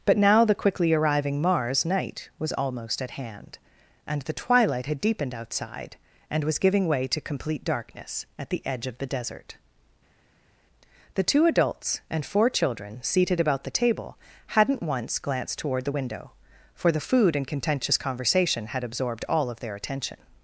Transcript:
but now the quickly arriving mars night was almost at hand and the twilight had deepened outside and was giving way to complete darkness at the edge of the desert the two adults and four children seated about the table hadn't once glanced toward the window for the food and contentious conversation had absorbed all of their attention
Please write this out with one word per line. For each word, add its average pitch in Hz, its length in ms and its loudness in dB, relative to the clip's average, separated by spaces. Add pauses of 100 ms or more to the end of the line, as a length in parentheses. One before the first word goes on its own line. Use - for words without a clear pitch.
but 202 120 6
now 208 280 6
the 214 100 4
quickly 175 380 2
arriving 147 480 2
mars 139 440 0
night 165 440 -4 (100)
was 156 140 -4
almost 127 480 -4
at 127 100 -6
hand 113 480 -10 (480)
and 147 160 -2
the 151 100 -4
twilight 170 540 2
had 143 120 -2
deepened 156 360 -2
outside 117 600 -8 (340)
and 151 140 0
was 151 160 -2
giving 190 280 2
way 131 200 0
to 135 140 -4
complete 151 420 -4
darkness - 640 -6 (140)
at 143 100 -8
the - 160 -4
edge 131 220 -4
of 120 100 -8
the 135 80 -4
desert - 520 -6 (1600)
the 190 80 2
two 302 240 4
adults - 540 0 (100)
and 156 140 -2
four 214 240 2
children 117 520 -2
seated 180 380 2
about 143 240 0
the 170 80 -8
table 151 460 0 (320)
hadn't 214 340 4
once 131 360 -2
glanced 131 400 -4
toward 131 260 -2
the 139 80 -2
window 131 400 -6 (440)
for 175 160 4
the 151 100 0
food 208 360 4
and 139 100 0
contentious 143 500 0
conversation 131 720 0
had 123 160 -4
absorbed 120 460 -4
all 147 220 2
of 117 100 -10
their 107 140 -6
attention - 420 -6 (260)